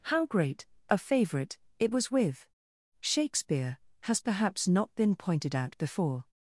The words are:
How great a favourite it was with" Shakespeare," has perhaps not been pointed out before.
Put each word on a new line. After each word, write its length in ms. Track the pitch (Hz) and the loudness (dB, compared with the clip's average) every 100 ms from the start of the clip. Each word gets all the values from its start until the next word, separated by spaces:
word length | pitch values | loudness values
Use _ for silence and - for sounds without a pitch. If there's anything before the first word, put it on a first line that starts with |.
How 220 | - 320 | 0 0
great 400 | 320 202 143 - - - - | 2 2 0 -2 -14 -20 0
a 80 | 196 | 0
favourite 600 | - 269 202 139 135 - - _ | 2 0 2 -2 -4 -10 -18 _
it 140 | 226 | -2
was 180 | 247 226 | -2 0
with" 400 | 262 185 131 - _ _ _ _ _ | 0 0 -2 -16 _ _ _ _ _
Shakespeare," 760 | - 302 302 - - 143 127 127 - - | -2 0 0 -2 -2 -2 -2 -6 -16 -12
has 180 | - 226 | -2 -2
perhaps 480 | - 196 214 196 - | 0 0 0 0 2
not 260 | 185 220 | 2 2
been 200 | - 214 | 0 2
pointed 400 | 190 - 160 143 | 2 0 0 0
out 220 | 135 127 - | -2 -4 -4
before. 480 | 147 - 165 127 - _ | -4 -2 -2 -2 -8 _